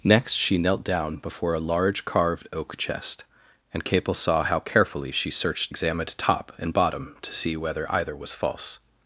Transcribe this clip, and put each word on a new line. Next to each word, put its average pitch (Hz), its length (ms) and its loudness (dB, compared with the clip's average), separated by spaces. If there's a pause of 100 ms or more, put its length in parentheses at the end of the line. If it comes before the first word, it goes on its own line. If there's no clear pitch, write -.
Next 110 320 6
she - 220 2
knelt 90 260 2
down 80 340 -2
before 82 360 -4
a 80 60 0
large 85 460 0
carved 85 460 0
oak - 260 -6
chest, - 460 -4 (500)
and - 100 -2
Capel 95 300 2
saw 82 300 2
how 80 160 0
carefully 73 520 0
she - 180 -2
searched - 440 -2
examined 82 500 -2
top - 400 0
and 90 140 -4
bottom 78 500 0
to - 120 -8
see 80 220 0
whether 78 360 -4
either 80 240 -2
was 71 180 -6
false. - 460 -6 (260)